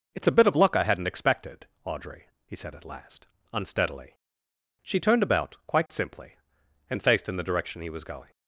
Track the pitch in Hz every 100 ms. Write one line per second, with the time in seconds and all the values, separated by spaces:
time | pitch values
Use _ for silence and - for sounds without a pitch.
0 | _ - - 135 220 143 190 98 90 92
1 | 90 - 139 127 - - - _ 92 76
2 | - - _ _ _ - 80 71 - 69
3 | - - _ _ _ 110 95 - 87 69
4 | 65 _ _ _ _ _ _ _ - 185
5 | - 233 170 90 73 - - 156 170 -
6 | 87 - - _ _ _ _ _ _ 120
7 | 131 113 - 92 90 87 - 87 82 80
8 | 76 71 - _